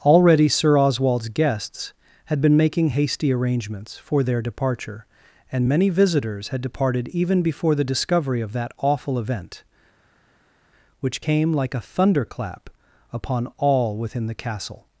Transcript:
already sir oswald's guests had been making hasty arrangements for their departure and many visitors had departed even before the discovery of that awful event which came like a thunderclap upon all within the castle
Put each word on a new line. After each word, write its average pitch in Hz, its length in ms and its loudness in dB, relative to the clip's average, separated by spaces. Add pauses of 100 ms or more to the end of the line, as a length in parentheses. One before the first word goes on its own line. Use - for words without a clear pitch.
already 160 440 8
sir 147 320 2
oswald's 127 500 0
guests 117 640 -4 (320)
had 143 160 -2
been 151 160 6
making 156 320 2
hasty 139 460 0
arrangements 117 720 -4
for 143 180 0
their 120 180 0
departure 113 680 -6 (440)
and 127 180 0
many 165 220 2
visitors 156 600 0
had 127 120 -6
departed 127 520 -2
even 180 280 0
before 165 320 0
the 147 100 0
discovery 135 560 -2
of 107 140 -6
that 120 240 -6
awful 139 400 -2
event 110 460 -6 (1400)
which 131 200 -6
came 156 360 0
like 135 180 -2
a 120 80 -4
thunderclap 135 880 -2 (420)
upon 120 360 -4 (100)
all 127 400 0
within 113 300 -6
the 113 80 -6
castle - 520 -10 (140)